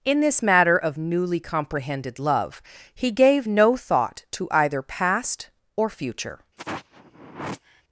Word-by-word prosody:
In 275 Hz, +3 st, +2 dB
this 300 Hz, -2 st, +2 dB
matter 180 Hz, -5 st, +6 dB
of 155 Hz, -2 st, -2 dB
newly 170 Hz, +1 st, -3 dB
comprehended 140 Hz, -5 st, -6 dB
love 145 Hz, +1 st, -2 dB, 0.3 s
he 250 Hz, -1 st, -3 dB
gave 265 Hz, +1 st, +4 dB
no 215 Hz, +4 st, +4 dB
thought -, -, -2 dB
to 185 Hz, -, -7 dB
either 145 Hz, -3 st, +2 dB
past 185 Hz, -, -3 dB, 0.3 s
or 220 Hz, +1 st, 0 dB
future. 135 Hz, -, -10 dB
175 Hz, 120 wpm, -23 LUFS, 150-220 Hz, 0.3 s, matter